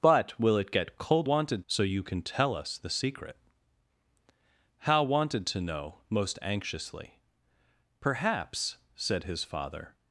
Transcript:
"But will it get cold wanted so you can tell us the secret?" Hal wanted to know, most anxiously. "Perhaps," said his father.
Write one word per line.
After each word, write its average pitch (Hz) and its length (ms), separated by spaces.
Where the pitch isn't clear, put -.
"But 156 380
will 113 180
it 98 140
get - 260
cold 160 320
wanted 139 420
so - 160
you 98 200
can 90 200
tell 131 320
us - 240
the - 120
secret?" - 460
Hal 151 280
wanted 139 400
to 95 140
know, 78 480
most 104 340
anxiously. - 800
"Perhaps," 135 800
said 90 300
his 85 180
father. 73 540